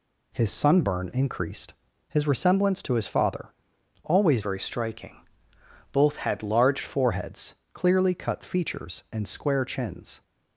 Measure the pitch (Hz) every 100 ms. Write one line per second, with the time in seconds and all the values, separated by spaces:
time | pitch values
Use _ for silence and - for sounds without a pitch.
0 | _ _ _ - 110 - 147 180 107 90
1 | 92 127 135 - 82 - - - _ _
2 | _ 151 147 131 180 190 196 185 - 120
3 | 104 - 104 - - _ _ _ _ _
4 | - 175 196 123 101 95 - - 113 -
5 | - - _ _ _ _ - - _ 139
6 | 147 - 117 104 104 110 127 135 - 143
7 | 127 90 - - - - _ - 180 185
8 | 185 180 - 107 - 180 - - - -
9 | _ 110 107 - 147 139 127 - 117 -
10 | - - _ _ _